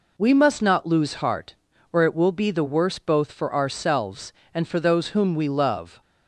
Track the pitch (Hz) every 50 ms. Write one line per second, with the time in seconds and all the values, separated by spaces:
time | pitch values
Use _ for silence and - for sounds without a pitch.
0 | _ _ _ - 196 240 277 277 294 294 269 - 214 202 185 156 - 165 165 160
1 | 151 139 - - 151 123 107 80 - - _ _ _ _ _ _ _ _ - 170
2 | 165 160 - 160 170 190 175 165 214 208 175 165 151 135 139 160 175 190 - -
3 | _ - 156 151 147 - - - 160 - - 143 139 135 - - - 170 151 131
4 | 107 98 98 - - - _ _ _ _ _ 165 165 - - 175 156 170 170 170
5 | 165 - - 214 202 185 170 156 156 143 139 143 143 131 107 85 85 87 - -
6 | _ _ _ _ _